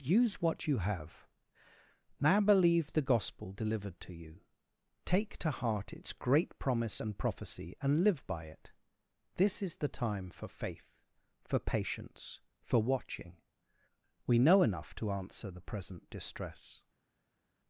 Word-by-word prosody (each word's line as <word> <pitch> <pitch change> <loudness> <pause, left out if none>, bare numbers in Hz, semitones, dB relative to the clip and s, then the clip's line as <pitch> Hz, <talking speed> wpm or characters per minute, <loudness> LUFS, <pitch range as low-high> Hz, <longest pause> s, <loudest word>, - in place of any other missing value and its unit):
Use 205 - +4
what 165 -1 -1
you 140 -6 +1
have; 90 -5 -6 0.9
now 185 +8 +4
believe 170 -6 +3
the 155 - +1
gospel 115 -6 +2
delivered 105 -3 -5
to 90 - -11
you; 80 -1 -15 0.6
take 200 +4 0
to 160 - -2
heart 115 -1 -4
its 170 +2 +2
great 145 +7 0
promise 115 -4 +2
and 105 -2 -6
prophecy 85 - +1
and 145 +4 +2
live 185 -7 +1
by 80 -4 -6
it; 80 0 -17 0.6
this 200 +3 +6
is 185 -5 +4
the 145 - -2
time 105 -7 -4
for 85 - -10
faith, - - -10 0.4
for - - -1
patience, - - -4 0.2
for 120 - +1
watching. 105 -8 -5 0.8
We 120 -1 +3
know 175 +10 +6
enough 90 -8 -3
to 105 -3 -4
answer 100 +1 +1
the 90 - -13
present 95 -2 -3
distress. - - -5
120 Hz, 140 wpm, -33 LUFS, -, 0.9 s, this